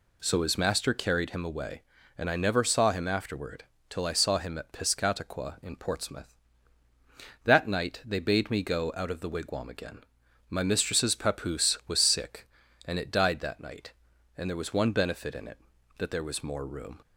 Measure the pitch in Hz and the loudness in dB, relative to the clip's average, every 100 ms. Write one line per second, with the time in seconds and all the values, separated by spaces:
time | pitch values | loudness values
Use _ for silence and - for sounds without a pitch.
0 | _ _ - 90 80 - 92 104 - - | _ _ 0 2 2 2 2 4 0 0
1 | - 87 85 90 85 78 67 - _ _ | 0 2 0 -4 -4 -4 -6 -10 _ _
2 | - - 85 87 95 120 113 - 113 92 | -18 -6 -2 2 4 4 2 4 4 4
3 | 87 98 - 73 71 - - _ _ - | -2 -2 -4 -8 -8 -12 -18 _ _ -4
4 | 87 82 - 95 90 80 - - 98 - | -2 2 2 2 0 -6 -8 -4 -2 2
5 | 98 101 - - 65 - 90 78 - 80 | 2 0 -6 -8 -8 -10 -14 -8 -4 -4
6 | - - - _ _ _ _ _ _ _ | -6 -10 -16 _ _ _ _ _ _ _
7 | _ - - - - 147 113 95 87 - | _ -20 -20 -4 6 6 6 -2 -2 -6
8 | 113 98 87 104 107 110 90 85 82 - | -4 -2 4 4 4 -2 0 0 0 -4
9 | 90 82 90 85 78 65 60 - - - | -4 -4 -4 -6 -6 -8 -8 -12 -14 -16
10 | _ _ _ _ _ 90 92 107 - - | _ _ _ _ _ 0 4 2 4 2
11 | 117 - 110 - 90 78 - - - 85 | 2 2 2 0 -4 0 0 0 -2 2
12 | - - - - - _ _ _ - 87 | 4 2 -2 -14 -20 _ _ _ -6 -4
13 | - 101 92 78 73 - - - - _ | 0 2 4 2 -6 -8 -14 -14 -16 _
14 | _ _ _ - 92 85 80 101 113 104 | _ _ _ -8 -6 -4 -2 2 2 4
15 | 90 85 85 64 52 - _ _ _ - | 0 0 -6 -8 -12 -16 _ _ _ -8
16 | 90 85 78 71 76 71 69 69 - - | -4 -4 -4 -6 -6 -6 -6 -8 -12 -14
17 | _ | _